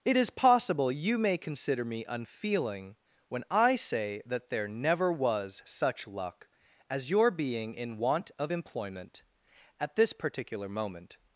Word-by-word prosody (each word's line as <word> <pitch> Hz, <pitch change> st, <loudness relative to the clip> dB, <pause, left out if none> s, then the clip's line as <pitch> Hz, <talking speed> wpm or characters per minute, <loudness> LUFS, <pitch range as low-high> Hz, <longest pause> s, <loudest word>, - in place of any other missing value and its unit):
It 255 Hz, +1 st, +4 dB
is 250 Hz, -3 st, +4 dB
possible 240 Hz, -, +5 dB
you 190 Hz, -, 0 dB
may 200 Hz, -5 st, +3 dB
consider 140 Hz, -5 st, -2 dB
me 115 Hz, -1 st, -5 dB
unfeeling 115 Hz, -, -3 dB, 0.3 s
when 125 Hz, 0 st, -5 dB
I 235 Hz, +6 st, +6 dB
say 105 Hz, -, -2 dB
that 125 Hz, 0 st, -5 dB
there 105 Hz, -, -2 dB
never 165 Hz, -, +2 dB
was 110 Hz, -10 st, -1 dB
such -, -, 0 dB
luck 95 Hz, -3 st, -9 dB, 0.4 s
as 135 Hz, +3 st, -3 dB
your 220 Hz, +4 st, +6 dB
being 120 Hz, -, -3 dB
in 120 Hz, -2 st, -7 dB
want 125 Hz, -, 0 dB
of 150 Hz, +4 st, -2 dB
employment 100 Hz, -, -6 dB, 0.6 s
at 150 Hz, 0 st, -4 dB
this 225 Hz, 0 st, +6 dB
particular 130 Hz, -10 st, -5 dB
moment. 100 Hz, -4 st, -6 dB
125 Hz, 150 wpm, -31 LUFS, 110-175 Hz, 0.6 s, I